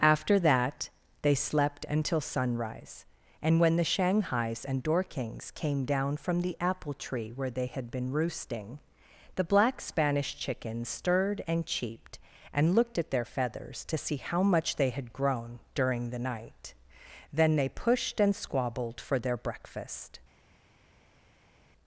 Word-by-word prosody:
After 155 +6 +6
that 140 -6 +3 0.3
they 145 -1 +5
slept 145 +1 +1
until 155 +2 +1
sunrise, 120 -5 -3 0.3
and 160 +2 +4
when 165 -1 +6
the 170 - +4
Shanghais 165 - +1
and 135 -1 -2
Dorkings 155 -7 -2
came 140 -3 -1
down 140 +1 +1
from 175 +3 -1
the 180 -1 -2
apple 175 -5 -1
tree 115 -4 -6
where 135 -1 -2
they 125 +1 -2
had 125 -2 -7
been 130 0 -3
roosting, 145 -6 -3 0.6
the 185 - +2
Black 205 +8 +4
Spanish 145 -3 0
Chickens 115 -2 -4
stirred 185 - +1
and 165 0 0
cheeped, 115 -2 -5 0.3
and 160 +6 +4
looked 235 -5 +3
at 165 - -2
their 125 -3 0
feathers 125 +2 -4
to 160 - -1
see 150 0 -2
how 175 +8 0
much 170 -5 +3
they 135 -3 +2
had 125 -2 -7
grown 120 -3 -1
during 125 -3 0
the 125 - -5
night. 115 - -7 0.6
Then 160 0 +5
they 135 -2 +2
pushed 240 - 0
and 200 -1 +5
squabbled 120 -5 -3
for 135 - 0
their 125 0 -1
breakfast. - - -8
140 Hz, 145 wpm, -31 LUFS, 125-165 Hz, 0.6 s, After